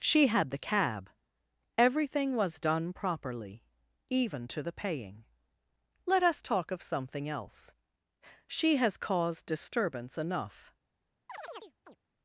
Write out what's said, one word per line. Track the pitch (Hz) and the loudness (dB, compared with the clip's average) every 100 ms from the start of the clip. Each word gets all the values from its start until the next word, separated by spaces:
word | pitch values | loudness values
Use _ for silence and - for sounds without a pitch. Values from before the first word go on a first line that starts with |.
"She | - 302 269 | 4 6 6
had | 208 147 | 4 2
the | 135 | -2
cab. | - 208 143 107 95 _ _ _ _ _ _ - | 0 2 2 -2 -10 _ _ _ _ _ _ 4
Everything | 247 277 294 285 277 | 6 4 0 0 0
was | 247 185 - | 0 0 0
done | 160 160 170 | 0 2 0
properly, | - 190 160 131 120 101 110 _ _ _ _ _ | -2 -4 -2 -4 -6 -8 -12 _ _ _ _ _
even | 254 233 135 123 | 0 0 -2 -6
to | - | -4
the | 165 | -6
paying. | - 202 151 98 107 - _ _ _ _ _ _ _ - | -4 -4 -4 -6 -14 -20 _ _ _ _ _ _ _ 2
Let | 370 | 4
us | 349 - | 4 2
talk | - 214 160 | 0 0 0
of | 185 | -8
something | - 151 131 147 147 | -2 -4 -2 -6 -4
else. | 143 104 - - _ _ _ _ _ - - _ | -4 -6 -14 -16 _ _ _ _ _ -20 -20 _
She | - 320 285 | 0 2 4
has | 240 - | 2 0
caused | - 185 170 165 | 0 0 0 -2
disturbance | - 156 - 240 190 127 123 - | -4 -4 -2 -2 -2 -4 -8 -6
enough." | 160 175 104 - - _ _ _ _ _ - 784 605 466 392 _ - - _ _ | -2 -2 -4 -12 -20 _ _ _ _ _ -16 -14 -12 -14 -16 _ -20 -20 _ _